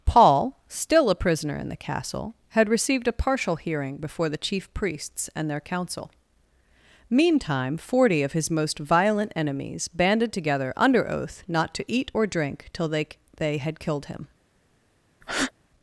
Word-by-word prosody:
Paul, 225 - +7
still 320 -7 +4
a 185 - +4
prisoner 160 -5 -1
in - - -8
the - - -8
castle, 215 +2 -7
had 220 -1 +4
received 240 +2 +2
a 235 - +3
partial 260 -10 0
hearing 145 -3 -5
before 155 +2 -3
the 155 - -5
chief 190 +3 -4
priests 165 -9 -4
and 155 -1 -3
their 145 0 -4
council. 180 +2 -6 1.0
Meantime 230 - +3
forty 245 - +3
of 140 - -2
his 160 -1 -1
most 155 -2 -1
violent 205 +8 +3
enemies 145 -4 -4
banded 210 +7 +3
together 140 -9 -1
under 235 -4 +5
oath - - -6
not 160 -1 0
to - - -5
eat 250 +5 -1
or 220 0 +2
drink 160 -7 -4
till 165 -2 -3
they 155 -1 -1 0.3
they 150 -1 -1
had 155 +2 -5
killed 150 -4 -4
him. - - -12
170 Hz, 155 wpm, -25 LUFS, 150-220 Hz, 1.0 s, Paul